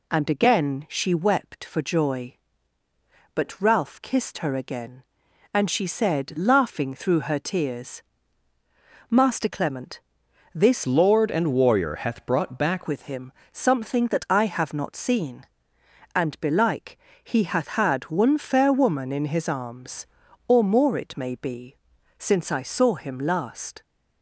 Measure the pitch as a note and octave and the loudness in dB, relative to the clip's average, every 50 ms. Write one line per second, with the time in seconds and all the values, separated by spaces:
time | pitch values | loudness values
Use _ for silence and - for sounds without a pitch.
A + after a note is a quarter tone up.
0 | _ _ - D#3 D3 - D3+ - - B3 A#3+ F3+ D3 C#3+ C#3 C3+ D3 _ - - | _ _ -2 -2 0 -2 0 2 4 4 4 4 2 -2 -4 -4 -8 _ -8 -4
1 | - F#3+ F3 D#3+ E3 G#3 G3 D#3 - _ - _ - - - D#3+ C#3+ - - E3 | -2 0 0 2 2 0 0 0 -4 _ -18 _ -18 -6 -4 -4 -4 0 0 0
2 | D3+ C#3 C3 B2+ B2 A#2+ _ _ _ _ _ _ _ _ _ _ _ _ _ _ | 0 0 -2 -4 -8 -12 _ _ _ _ _ _ _ _ _ _ _ _ _ _
3 | _ _ _ _ _ _ _ - D3 - - - F#3+ G#3+ A3+ F#3+ C#3 - - - | _ _ _ _ _ _ _ -4 -4 -4 -4 0 2 4 4 4 2 -2 -10 -20
4 | - - - C4 - - - - - D3 C3+ C3 B2+ - C3+ B2 A#2 A#2+ B2 C3 | -8 -2 -2 -2 -2 -2 -10 -4 -4 -2 -2 -2 -4 -6 -8 -8 -8 -10 -14 -20
5 | _ _ _ _ _ _ _ _ _ _ - G#3 G3+ F#3+ - - G3 F3 - - | _ _ _ _ _ _ _ _ _ _ 0 0 0 2 -2 -4 -4 -6 -2 -2
6 | A#3+ G3 D#3+ C#3 C#3 - D#3 D#3 F3+ A3+ C4 C#4 B3+ - - - C#3+ C3+ C3 - | 0 0 0 0 -2 -6 -6 -2 2 4 4 4 4 0 -2 -4 -4 -4 -4 -6
7 | - F#3+ F3 D#3+ B2+ C3+ D3+ C#3+ _ - - F#3 D3+ C3 A#2+ A#2+ B2 - - - | 0 0 0 0 0 -2 -4 -4 _ -4 -2 -2 -2 -2 -4 -8 -10 -14 -16 -20
8 | _ _ _ _ _ _ _ _ _ _ _ _ _ _ _ _ _ _ - - | _ _ _ _ _ _ _ _ _ _ _ _ _ _ _ _ _ _ -20 -20
9 | - _ A3+ B3 C4+ C4 A3+ - - A3 - - F#3 D3+ C3+ B2+ B2+ - - - | -6 _ 4 4 4 4 2 -2 -4 -6 -2 -2 -2 -2 -2 -6 -12 -14 -18 -20
10 | _ _ _ _ _ _ _ _ _ _ _ D#3 F3+ B3 B3+ - - B2+ B2+ D3 | _ _ _ _ _ _ _ _ _ _ _ 4 4 4 4 2 0 2 4 4
11 | F3+ G3 G#3+ A3 A3 G#3 - E3 F3 D#3 B2+ B2+ C3 B2 A2+ G2 E2+ D#2 D2+ - | 6 6 6 4 2 0 0 -2 0 0 2 4 4 4 4 4 2 -2 -6 -4
12 | - A#2+ A#2 - _ - B2 C#3+ F#3 - B2+ - C#3+ D#3+ F#3 F3+ - - D3 - | -6 -6 -6 -6 _ -2 -2 -2 -2 -4 -4 -2 -2 -2 -2 -4 -4 -6 -6 -6
13 | - - C#3 B2+ B2+ B2+ _ _ _ _ _ - - B3+ C4 B3 A3 - - A#3+ | -6 -10 -10 -10 -10 -14 _ _ _ _ _ 0 2 2 4 4 0 -2 0 0
14 | A#3+ A3+ - F3 - - F#3 G3+ A3 G3+ - - D#3+ - - D3 C#3+ - - - | 0 2 0 -4 0 2 2 2 2 0 0 -2 -4 -2 -2 -6 -6 -6 -8 -8
15 | - - B3 A3+ E3+ C3+ A#2+ B2 B2+ _ _ _ _ _ _ _ _ _ _ _ | -2 0 0 0 0 -4 -8 -14 -20 _ _ _ _ _ _ _ _ _ _ _
16 | - _ _ F3+ E3+ D#3 - _ - D3 D3 F#3+ A3+ A3 D3+ - _ - - _ | -20 _ _ 0 0 0 -2 _ -2 0 2 2 2 2 0 -4 _ -18 -20 _
17 | _ _ _ _ _ - - A3+ G3 - - E3+ D3+ - - - G#3+ F3 D#3 E3 | _ _ _ _ _ 0 0 0 0 2 -2 -4 -4 -2 -2 0 2 2 0 -2
18 | - - D#3+ F3 G#3+ C4 D4 D4 - - - C4 C4+ C#4 C#4 B3+ C#4 A3 D3+ C#3 | -4 -4 0 2 2 4 2 0 -2 0 2 2 4 4 4 4 2 2 2 0
19 | C3 B2+ C#3 C#3+ D3 C#3+ D3+ E3+ D#3+ - D3+ C3 B2 A#2+ A#2+ B2+ B2+ - - - | -4 -4 -2 -2 -2 -2 -2 -2 -2 -2 -4 -4 -6 -10 -12 -14 -16 -16 -16 -18
20 | - _ _ _ _ _ - _ _ - B3 A#3+ G#3+ F#3+ G3+ A#3+ C#4+ C#4+ G3 C#3 | -18 _ _ _ _ _ -20 _ _ 2 4 4 4 4 4 4 4 2 0 -2
21 | - _ - - B2+ B2+ B2+ - - C3+ B2 A#2+ B2 C3 _ _ _ _ _ _ | -6 _ -8 -8 -6 -6 -6 -6 -6 -8 -8 -8 -12 -16 _ _ _ _ _ _
22 | _ _ _ _ - - G#3 F3+ D3+ - E3 C3+ E3+ - - - B3+ B3 F#3+ C3 | _ _ _ _ 0 0 0 0 2 -2 -4 -4 -4 -8 0 2 2 2 2 -2
23 | - C#3+ C3 B2+ C#3 D#3 F3+ F3 C3+ A2+ - - - - - - _ _ _ _ | -6 -10 -8 -4 -2 -2 -2 -2 -4 -8 -12 -14 -16 -16 -16 -20 _ _ _ _
24 | _ _ _ _ | _ _ _ _